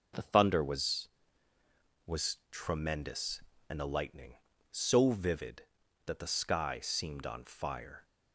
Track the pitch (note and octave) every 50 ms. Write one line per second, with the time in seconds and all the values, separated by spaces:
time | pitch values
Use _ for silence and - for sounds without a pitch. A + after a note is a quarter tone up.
0 | _ _ - - - - - G#2+ G2+ G2+ F2+ E2 D2 C#2 C#2+ C#2 - - - -
1 | - - _ _ _ _ _ _ _ _ _ _ _ _ _ _ _ _ _ _
2 | _ - E2 D#2+ - - - _ _ _ - - - - E2+ D#2 D#2 D#2 D#2 D2+
3 | C#2+ C#2 - - - - - - - - _ - _ _ - D2+ C#2+ C#2+ C#2+ D2
4 | D2 - - - - - B1 - _ _ _ _ _ _ - - - - - B2
5 | C3 C3 A#2+ G2+ F2+ F2+ E2 D2+ - A#1 - - - _ _ _ _ _ _ _
6 | _ - D#2+ - E2 - - - - - F2+ E2 D#2 C#2+ B1+ A#1+ - - - -
7 | - D#2+ D2 C#2 C2 B1+ A#1 A#1+ B1 - - - - C#2+ C2+ B1 A#1 - - -
8 | - _ _ _ _ _